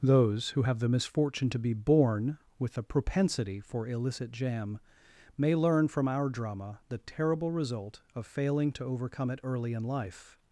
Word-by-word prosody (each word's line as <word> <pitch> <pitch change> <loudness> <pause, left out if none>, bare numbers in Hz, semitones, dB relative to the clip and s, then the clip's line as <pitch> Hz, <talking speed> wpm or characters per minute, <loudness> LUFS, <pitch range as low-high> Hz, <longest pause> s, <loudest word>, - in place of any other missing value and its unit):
Those 120 -5 +6
who 140 -2 +1
have 130 -2 +2
the 120 +1 +1
misfortune 135 +1 +1
to 125 - -2
be 115 0 0
born 125 +2 +4 0.2
with 125 -3 -4
a - - -2
propensity 140 - 0
for 110 +2 -6
illicit 125 0 -4
jam, 115 -4 -4 0.6
may 150 +3 +4
learn 160 -1 +5
from 140 -2 0
our 140 +2 0
Drama 105 -4 -7
the 120 - -6
terrible 160 +4 -1
result 120 -10 -4
of 120 -4 -8
failing 145 +1 0
to 130 - -8
overcome 125 0 -3
it 130 +2 -6
early 125 -2 -3
in 115 -1 -4
life. 115 -8 -6
125 Hz, 170 wpm, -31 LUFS, 115-140 Hz, 0.6 s, Those